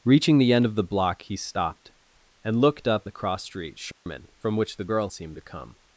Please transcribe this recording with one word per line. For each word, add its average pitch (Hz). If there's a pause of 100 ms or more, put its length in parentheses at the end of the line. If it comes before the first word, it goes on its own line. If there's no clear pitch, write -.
Reaching 143
the 123
end 120
of 110
the 107
block 92
he 98
stopped - (520)
and 110
looked 143
up 110
the 101
cross 98
street, 85
Sherman, - (100)
from 107
which 107
the 98
girl 104
seemed 80
to -
come. 65 (220)